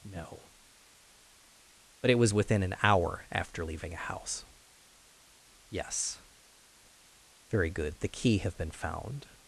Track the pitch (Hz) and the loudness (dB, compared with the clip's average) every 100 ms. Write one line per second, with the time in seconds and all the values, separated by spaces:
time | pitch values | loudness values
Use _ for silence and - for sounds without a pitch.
0 | 101 92 78 - - - - - - - | -12 -12 -12 -16 -20 -20 -20 -20 -20 -20
1 | - - - - - - - - - - | -20 -20 -20 -20 -20 -20 -20 -20 -20 -2
2 | 127 120 117 104 - 104 92 - 104 98 | 4 6 6 6 4 2 2 4 6 6
3 | 82 85 - - - - 80 80 82 82 | 4 -4 -4 -4 -4 -6 -6 -6 -8 -8
4 | - - - - - - - - - - | -8 -8 -8 -10 -12 -20 -20 -20 -20 -20
5 | - - - - - - - 95 - - | -20 -20 -20 -20 -20 -20 -10 -8 -6 -4
6 | - - - - - - - - - - | -6 -8 -18 -20 -20 -20 -20 -20 -20 -20
7 | - - - - - 104 82 85 76 - | -20 -20 -20 -20 -4 0 0 -2 -6 -4
8 | 101 - 127 101 92 - 82 - 80 80 | -8 0 2 2 0 -6 -8 -6 -8 -6
9 | - 139 - - | -8 -10 -12 -20